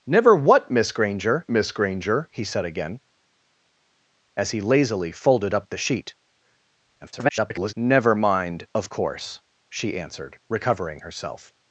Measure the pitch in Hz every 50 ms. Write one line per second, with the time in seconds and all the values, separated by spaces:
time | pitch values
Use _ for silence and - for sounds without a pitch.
0 | _ 123 151 220 233 240 214 160 135 165 247 277 - - 127 117 110 - - -
1 | 110 101 101 98 90 110 127 160 - - 120 110 101 - - - 104 95 95 95
2 | 90 98 110 139 165 _ _ - 107 - - 110 87 85 78 90 80 80 101 127
3 | _ _ _ _ _ _ _ _ _ _ _ _ _ _ _ _ _ _ _ _
4 | _ _ _ _ _ _ _ - 120 - - 107 98 107 127 143 143 110 110 95
5 | 87 82 85 - - 143 131 117 104 98 101 101 98 _ 107 - - - 143 131
6 | - - - _ _ _ _ _ _ _ _ _ _ _ _ _ _ _ _ _
7 | 73 - - - 117 - - 107 107 - - 85 92 107 104 113 117 123 135 135
8 | 113 117 107 107 107 104 95 92 90 87 85 85 - _ _ 110 98 - - -
9 | 92 73 67 - - - - - _ _ _ _ _ _ - - - 107 - 92
10 | 82 71 - - 78 65 - _ _ _ 113 104 - 127 113 90 90 80 76 71
11 | - 87 - - - 76 - - - - _ _ _ _